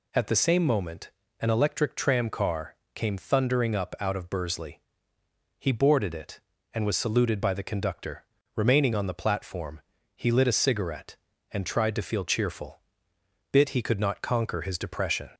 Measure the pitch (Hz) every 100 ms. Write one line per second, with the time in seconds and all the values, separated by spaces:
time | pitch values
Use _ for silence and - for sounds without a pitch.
0 | _ - 110 113 - 175 165 107 85 82
1 | - _ _ _ 113 113 147 - 147 -
2 | - 127 117 - 98 80 78 _ _ -
3 | 110 98 - 135 127 127 117 104 90 -
4 | 98 95 87 95 87 - 78 - _ _
5 | _ _ _ _ _ _ 139 113 139 143
6 | 101 80 76 - _ _ _ 110 104 -
7 | 113 113 120 104 98 95 - 104 98 -
8 | 78 73 _ _ _ - 107 139 135 107
9 | 98 90 107 104 - 90 76 76 _ _
10 | _ _ 120 117 131 - - 107 87 76
11 | - - _ _ _ 101 92 - 110 107
12 | - 104 90 - 98 - 73 - _ _
13 | _ _ _ _ _ 135 143 127 - 101
14 | 101 - - 120 113 85 87 90 95 -
15 | 92 - 67